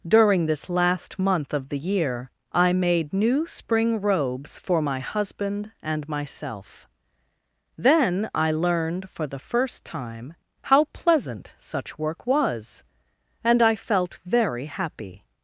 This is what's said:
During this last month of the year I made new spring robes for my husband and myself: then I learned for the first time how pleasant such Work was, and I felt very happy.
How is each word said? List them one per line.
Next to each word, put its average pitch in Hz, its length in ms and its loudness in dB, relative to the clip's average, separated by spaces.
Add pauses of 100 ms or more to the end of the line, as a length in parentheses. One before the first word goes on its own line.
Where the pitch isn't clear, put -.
During 202 400 6
this 156 200 -2
last 175 520 0
month 185 340 2
of 139 160 -2
the 147 80 -2
year 139 540 -2 (200)
I 180 220 4
made 175 400 2
new 240 320 2
spring 226 560 -2
robes 143 560 -2
for 170 240 0
my 139 180 0
husband 202 800 -4
and 151 300 -4
myself: 143 800 -8 (880)
then 208 560 4
I 160 180 2
learned 170 600 0
for 156 160 -4
the 139 100 -8
first - 480 -4
time 120 520 -8 (260)
how 294 320 -2
pleasant 175 640 -2
such - 400 -8
Work 156 280 -6
was, 208 600 -2 (580)
and 240 180 6
I 220 140 4
felt 185 480 0
very 170 440 0
happy. 104 580 -6 (180)